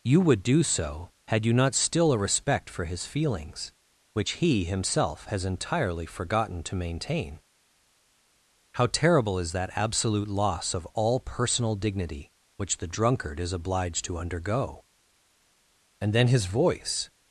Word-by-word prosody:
You 135 +9 +6
would 140 - +5
do 135 - +4
so, 85 - -1 0.2
had 110 0 +1
you 115 - +4
not 130 +2 +4
still 165 -1 +5
a 125 - +3
respect 100 -2 +1
for 90 - -6
his 90 +2 -6
feelings, 140 - -4 0.4
which 105 -2 0
he 155 - +2
himself 95 +2 -1
has 100 -3 -3
entirely 90 -3 -2
forgotten 90 -1 -3
to 90 - -6
maintain. 85 -3 -5 1.3
How 125 - +3
terrible 140 - +4
is 85 -2 -3
that 95 +1 -3
absolute 105 -1 +1
loss 100 -3 -1
of 90 -3 -6
all 115 +3 +2
personal 120 -3 0
dignity 95 -8 -5 0.3
which - - -1
the - - -8
drunkard 105 - 0
is 90 +1 -4
obliged 90 -1 -2
to 90 - -6
undergo! 85 0 -4 1.1
And 105 +1 -1
then 120 +1 +6
his 125 -7 +4
voice! 90 - 0
100 Hz, 145 wpm, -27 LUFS, 90-115 Hz, 1.3 s, You